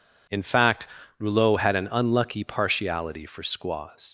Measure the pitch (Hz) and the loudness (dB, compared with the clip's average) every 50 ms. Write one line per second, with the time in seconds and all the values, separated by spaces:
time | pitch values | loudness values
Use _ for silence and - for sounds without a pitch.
0 | _ _ _ _ _ _ 101 101 95 - - 123 120 117 110 - - - - - | _ _ _ _ _ _ -6 -6 -4 2 4 4 4 4 2 0 -6 -18 -18 -20
1 | - _ _ _ 107 104 104 110 113 110 107 95 - 104 98 95 92 - 110 120 | -20 _ _ _ -4 0 4 4 6 6 4 4 2 2 2 2 -2 -2 -2 0
2 | 123 117 117 120 117 - - 104 101 - - - 104 92 - - 104 92 85 85 | 0 2 2 0 0 -2 -4 -8 -8 -6 -2 -2 0 0 0 -2 -2 -4 -4 -4
3 | 85 80 76 78 76 - - - 82 - - - - 92 82 76 76 80 - - | -6 -6 -8 -10 -14 -14 -16 -10 -8 -8 -8 -6 -6 -6 -6 -6 -8 -14 -16 -16
4 | - - | -14 -14